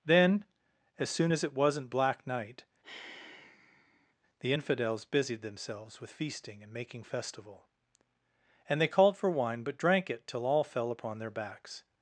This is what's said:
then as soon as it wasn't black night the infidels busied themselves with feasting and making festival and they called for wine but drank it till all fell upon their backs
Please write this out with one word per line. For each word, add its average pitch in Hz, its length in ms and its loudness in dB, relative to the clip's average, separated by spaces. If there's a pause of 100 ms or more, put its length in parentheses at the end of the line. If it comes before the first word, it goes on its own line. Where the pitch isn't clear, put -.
then 180 400 6 (520)
as 135 120 -2
soon 165 240 2
as 151 120 0
it 147 100 -4
wasn't 139 360 0
black 131 360 0
night 123 400 -8 (1800)
the 123 120 -2
infidels 120 540 -2
busied 123 360 0
themselves 107 580 -12
with 117 100 -14
feasting 120 520 -10
and 104 100 -20
making 120 320 -10
festival 104 640 -10 (1000)
and 147 120 0
they 156 80 4
called 190 280 6
for 196 140 2
wine 120 340 0
but - 140 -6
drank 180 320 2
it 117 180 -6
till 120 180 -6
all 143 180 4
fell 120 280 -4
upon 110 260 -8
their 110 120 -8
backs 104 540 -12 (180)